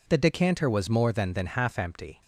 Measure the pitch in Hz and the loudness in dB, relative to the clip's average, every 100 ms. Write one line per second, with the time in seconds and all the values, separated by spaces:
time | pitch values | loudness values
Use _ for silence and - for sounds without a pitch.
0 | _ 160 165 - 180 175 143 104 87 113 | _ 2 2 2 0 2 0 0 2 2
1 | 117 110 95 95 87 - 123 - 87 - | 2 0 -2 -2 -4 -2 -2 -2 -6 -8
2 | 78 - | -16 -16